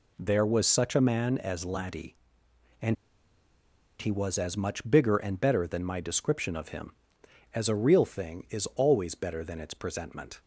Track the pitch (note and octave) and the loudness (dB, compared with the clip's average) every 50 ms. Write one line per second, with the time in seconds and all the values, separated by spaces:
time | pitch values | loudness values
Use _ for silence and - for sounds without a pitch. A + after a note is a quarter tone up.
0 | _ _ _ - F#2 F#2+ G#2 G#2 G#2+ G#2+ A2+ A2+ G2+ - - - B2 - - C#3+ | _ _ _ -8 0 2 4 4 4 4 4 2 4 4 2 2 2 2 4 4
1 | C3 B2 A2+ A2+ A#2 B2 C3 - - F#2+ F#2 E2+ F#2+ F2+ F#2 F#2 F#2 F#2 - D#2+ | 4 4 4 2 0 0 -2 -2 -2 -4 -6 -4 -4 -6 -4 -6 -6 -6 -8 -10
2 | - - _ _ _ _ _ _ _ _ _ _ _ _ _ _ - A2+ A2+ _ | -12 -12 _ _ _ _ _ _ _ _ _ _ _ _ _ _ -2 -2 -2 _
3 | _ _ _ _ _ _ _ _ _ _ _ _ _ _ _ _ _ _ _ - | _ _ _ _ _ _ _ _ _ _ _ _ _ _ _ _ _ _ _ -6
4 | - G#2+ G2+ G2+ G2+ F#2+ F2+ G2+ F2+ F2+ F2 G#2 F#2+ G2+ - - - A2+ C#3+ D#3 | -4 -2 0 0 -2 -2 -2 -4 -4 -4 -4 -2 -4 -4 -4 -6 0 4 6 6
5 | C3+ A2+ G#2 G#2 - G2+ F#2+ F#2 - C3+ C3 F#2+ F2 D#2+ - F2 F2+ F2+ F#2 F2+ | 6 6 2 2 2 -2 -2 0 2 2 2 2 0 -2 -4 -4 -4 -4 -4 -6
6 | E2+ E2+ E2 - - - D3+ - - G2 E2+ D#2+ D#2 - - D#2 D#2 - _ _ | -6 -4 -4 -2 0 0 -2 0 -2 -4 -4 -6 -6 -8 -10 -10 -10 -12 _ _
7 | _ _ _ _ - _ - - _ _ - A#2 G#2+ A2 A2 G#2 A2 C#3 F3+ F#3 | _ _ _ _ -20 _ -20 -20 _ _ -6 -2 0 0 0 2 6 6 6 6
8 | B2 - - - F2+ D#2+ E2 F#2 - - - G#2+ - - - - C3 D3 C#3+ G#2+ | 6 2 -2 -8 -8 -8 -8 -12 -12 -10 -8 -6 -6 -6 -2 0 4 4 4 4
9 | F2+ E2+ - _ - F2 E2 D#2+ E2 E2+ E2+ E2 D#2+ - - _ - F2+ - F2 | 2 -4 -6 _ -6 -6 -4 -6 -6 -6 -8 -10 -10 -12 -12 _ -8 -6 -6 -6
10 | E2 - - D2+ C#2 B1+ - - _ | -10 -10 -12 -14 -14 -14 -16 -20 _